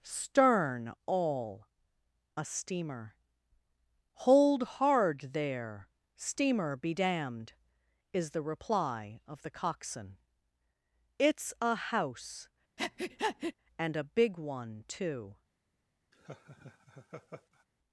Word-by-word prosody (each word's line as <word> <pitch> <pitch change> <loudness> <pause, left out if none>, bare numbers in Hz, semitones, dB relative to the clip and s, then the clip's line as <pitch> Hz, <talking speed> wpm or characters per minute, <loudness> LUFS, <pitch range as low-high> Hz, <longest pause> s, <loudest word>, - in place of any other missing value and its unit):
"Stern, 155 - +3
all; 130 - -2 0.7
a 155 - -4
steamer!" 140 - -6 1.0
"Hold 280 0 +7
hard 195 - +2
there! 120 -9 -5 0.3
Steamer 230 - 0
be 165 +5 -4
damned!" 150 - -2 0.6
is 170 -5 -2
the 165 - -3
reply 150 - -3
of 150 0 -15
the 160 - -9
coxswain. 125 - -6 1.0
"It's 295 +2 +3
a 235 0 +3
house, 180 - -4 1.3
and 160 -1 -3
a 150 - -1
big 200 +6 +2
one 125 -8 -9
too." 120 - -7
155 Hz, 80 wpm, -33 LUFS, 120-195 Hz, 1.3 s, Hold